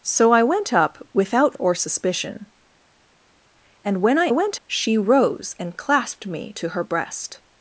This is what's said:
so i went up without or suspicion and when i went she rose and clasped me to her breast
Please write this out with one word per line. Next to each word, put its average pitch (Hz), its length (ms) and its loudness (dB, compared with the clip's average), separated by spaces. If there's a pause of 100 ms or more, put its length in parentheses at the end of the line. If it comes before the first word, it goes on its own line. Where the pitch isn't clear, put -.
so - 280 4
i 233 100 6
went 339 320 0
up 165 400 2
without 196 400 2
or 180 220 0
suspicion - 720 -6 (1400)
and 196 160 0
when 240 160 4
i 349 120 2
went 370 360 0
she - 320 -2
rose 220 600 2
and 175 220 -10
clasped - 500 -2
me 170 260 -8
to 165 160 -6
her 175 140 -4
breast - 580 -8 (180)